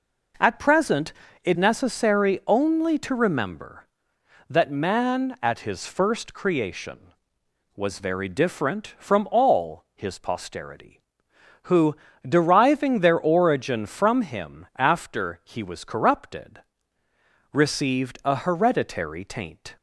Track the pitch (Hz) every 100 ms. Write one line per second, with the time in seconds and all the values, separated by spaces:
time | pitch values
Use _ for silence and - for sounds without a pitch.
0 | _ _ _ _ - - - 311 - 147
1 | 160 - - _ - 175 196 226 254 -
2 | 220 202 196 190 - 214 311 320 330 302
3 | - 247 220 143 98 78 - - _ _
4 | _ _ _ _ _ 135 135 143 165 220
5 | 247 254 262 - 117 113 110 92 - -
6 | 196 226 - - 196 151 98 - - 67
7 | 92 _ _ _ _ _ _ - 101 -
8 | 98 92 95 90 175 - 139 202 - -
9 | - 202 196 220 262 107 82 78 _ _
10 | 101 - - 90 - 92 73 71 - _
11 | _ _ _ _ - _ - 180 156 147
12 | - _ 131 175 165 185 247 294 277 240
13 | 170 165 156 170 175 143 123 117 104 -
14 | 208 254 180 113 78 71 87 - 135 170
15 | - 117 90 85 _ 123 92 85 - 113
16 | 196 285 - 78 - - _ _ _ _
17 | _ _ _ _ _ 131 147 - 139 131
18 | 131 - 139 135 180 170 226 196 113 -
19 | 80 80 98 - 85 78 - -